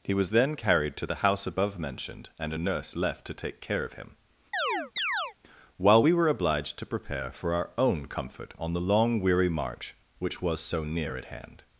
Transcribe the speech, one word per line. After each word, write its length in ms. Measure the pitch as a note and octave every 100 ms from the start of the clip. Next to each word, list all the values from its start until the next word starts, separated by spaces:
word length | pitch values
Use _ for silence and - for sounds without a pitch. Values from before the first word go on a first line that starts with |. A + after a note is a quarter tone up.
He 100 | -
was 160 | G2 F#2
then 240 | A2 C#3
carried 420 | D3+ A2+ E2+ D2+ -
to 80 |
the 180 | D#2+ D#2+
house 240 | G2+ G2 -
above 320 | E2+ G2+ G2
mentioned 520 | D2 B1+ - G#1 - -
and 140 | D#2
a 40 | D#2+
nurse 400 | F2+ D#2+ D2 E2
left 300 | F2 - -
to 80 |
take 260 | - D2+ -
care 240 | - G2+
of 100 | C2+
him, 220 | - G1+ - _ _ _ - C#5 - C5+ - C6+ B5 C#5+ - - - - -
while 240 | F#2+ A2
we 120 | C#3
were 140 | E3+ E3
obliged 520 | B2 E2+ D2+ D2+ -
to 80 | -
prepare 440 | A2+ - C#2 C2
for 240 | - E2+
our 160 | F2 - -
own 280 | C3 E2+ C2+
comfort 480 | - B1+ - A1+ -
on 140 | E2+
the 140 | F2 F2+
long 340 | G#2 A#2 A#2
weary 280 | F#2 F2+ F#2
march 460 | D#2+ B1+ A1 - - _ _
which 240 | F2+ -
was 180 | F2+ D#2+
so 220 | - E2
near 340 | D#2 E2 D2 B1+
at 100 | -
hand. 360 | B1 - - _